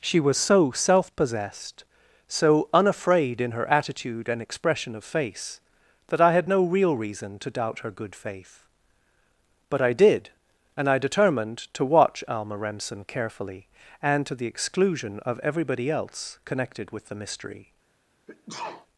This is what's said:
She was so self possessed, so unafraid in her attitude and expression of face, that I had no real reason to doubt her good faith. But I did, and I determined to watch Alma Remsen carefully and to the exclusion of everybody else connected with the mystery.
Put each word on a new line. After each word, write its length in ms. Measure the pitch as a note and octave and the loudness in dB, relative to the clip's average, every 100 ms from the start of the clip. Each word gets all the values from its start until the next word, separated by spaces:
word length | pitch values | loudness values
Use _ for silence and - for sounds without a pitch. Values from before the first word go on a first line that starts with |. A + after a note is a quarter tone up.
She 160 | - E3+ | 2 2
was 180 | C#3+ C3 | 2 0
so 340 | - G3+ D3 | 4 6 6
self 440 | - - F#3 F3+ | 2 4 4 2
possessed, 720 | - C#3 A2+ G2+ - - - _ _ _ _ _ | -2 -2 -2 -6 -10 -18 -18 _ _ _ _ _
so 400 | - D#3+ D3+ - | 2 4 4 4
unafraid 680 | E3+ G3+ - - F3+ C3 A#2 | 4 4 2 2 2 2 -2
in 120 | B2 | -4
her 180 | A#2 - | -4 0
attitude 580 | D3 C#3+ C3 B2+ A#2 A2+ | 0 0 -10 -8 -8 -6
and 140 | A#2 | -6
expression 540 | A2 - E3+ C#3+ - | -8 -4 -2 -2 -6
of 80 | A2 | -12
face, 580 | - D#3+ B2 - - - _ _ _ _ _ | -6 -4 -4 -8 -14 -16 _ _ _ _ _
that 120 | D#3 | 4
I 140 | E3+ | 6
had 160 | E3+ F3 | 6 2
no 160 | G3 | 2
real 320 | F3+ F#3+ F#3 C3 | 2 2 2 0
reason 420 | G#2+ G2+ G#2 G2+ | -4 -8 -12 -10
to 100 | C3 | -8
doubt 300 | C3 A2 - | -6 -6 -6
her 100 | A2+ | -12
good 260 | G2+ G#2+ - | -10 -12 -10
faith. 460 | A2 F#2+ F#2 - _ _ _ _ _ _ _ _ _ _ _ | -12 -12 -18 -20 _ _ _ _ _ _ _ _ _ _ _
But 140 | C#3 | 0
I 100 | B2 | 0
did, 380 | A#2+ G3+ A2+ - _ _ _ _ - | 6 6 6 -4 _ _ _ _ -2
and 120 | C#3 | 0
I 100 | C3+ | 2
determined 680 | C3+ - G#3 C3 A2 A#2 - | 0 2 2 2 -4 -10 -14
to 100 | - | -4
watch 380 | C3+ D#3+ C#3 - - | 4 6 6 2 -6
Alma 280 | A#2 G#2+ G2+ | -6 -6 -6
Remsen 480 | G#2+ G#2 - G2+ | -6 -6 -10 -10
carefully 640 | G2+ C3+ A2 - G2 F#2+ _ _ - - | -10 -6 -6 -6 -10 -12 _ _ -20 -4
and 240 | D3 C#3+ C#3+ | 0 0 -2
to 80 | B2+ | -6
the 100 | A#2 | -8
exclusion 720 | - - - G3 D#3 A2 G2+ B2+ | -6 -6 0 0 0 -6 -8 -6
of 140 | A#2+ | -4
everybody 500 | D3 D#3+ D3 B2+ B2+ | -4 -4 -4 -4 -2
else 480 | D3 F#2+ - - - | -4 -6 -10 -14 -16
connected 460 | - C3 B2+ - G2 | -8 -6 -6 -8 -12
with 180 | G#2+ - | -12 -12
the 60 | |
mystery. 580 | G#2 G#2 - G2+ G2 - _ _ _ _ _ - - - - - - _ | -14 -12 -12 -14 -16 -20 _ _ _ _ _ -20 -20 -16 -12 -12 -14 _